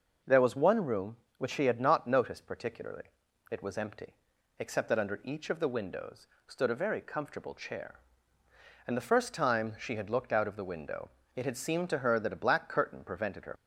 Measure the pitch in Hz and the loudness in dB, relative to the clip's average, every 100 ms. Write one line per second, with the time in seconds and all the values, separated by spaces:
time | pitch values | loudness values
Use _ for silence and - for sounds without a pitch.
0 | _ _ - 131 123 135 160 226 156 104 | _ _ 6 8 8 6 4 4 2 -2
1 | 101 117 _ _ 135 - 131 117 135 160 | -2 -10 _ _ -6 2 2 4 4 4
2 | 123 131 107 98 _ 92 117 - 53 - | 4 2 2 -6 _ -6 -6 -6 -12 -12
3 | - _ _ _ _ 113 98 104 107 - | -14 _ _ _ _ -6 -4 -4 -6 -8
4 | - _ _ _ _ _ 123 - - 113 | -16 _ _ _ _ _ -2 -2 2 0
5 | 98 101 - 156 - 165 151 120 95 - | 2 -4 -6 -8 -6 -2 0 -2 -4 -8
6 | - - - _ _ - 123 117 202 147 | -10 -14 -20 _ _ -2 -2 0 -2 -2
7 | - 151 143 - - - - 110 - - | -4 -8 -6 -10 -12 -12 -10 -8 -10 -16
8 | _ _ _ _ _ - - - - 120 | _ _ _ _ _ -20 -20 -14 -4 -4
9 | - 240 240 - 139 113 110 107 - 110 | 2 2 2 0 2 2 0 -6 -6 -6
10 | 101 120 - 110 104 101 92 85 73 50 | -2 -2 2 0 0 -4 -8 -8 -6 -8
11 | - _ _ - 131 120 - 165 175 147 | -10 _ _ -6 -6 -4 -2 -2 -2 0
12 | 127 113 107 87 113 160 - - - 65 | 2 2 0 0 2 2 2 0 0 -4
13 | - 90 104 92 71 - | -10 -4 -4 -4 -12 -12